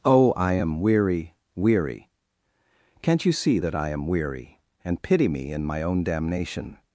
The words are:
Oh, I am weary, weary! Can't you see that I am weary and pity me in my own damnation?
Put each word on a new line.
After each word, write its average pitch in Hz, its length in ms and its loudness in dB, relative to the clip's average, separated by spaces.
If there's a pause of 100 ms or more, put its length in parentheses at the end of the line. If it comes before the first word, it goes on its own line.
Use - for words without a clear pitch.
Oh, 131 280 6
I 90 220 0
am 82 280 -2
weary, 95 540 0 (200)
weary! 90 520 0 (920)
Can't 165 240 0
you 170 80 4
see 127 260 0
that 85 180 -2
I 76 140 -2
am 73 180 -4
weary 73 520 -4 (260)
and 90 180 -4
pity 165 240 2
me 71 260 -4
in 76 120 -4
my 76 160 -4
own 87 240 -2
damnation? 85 720 -4 (200)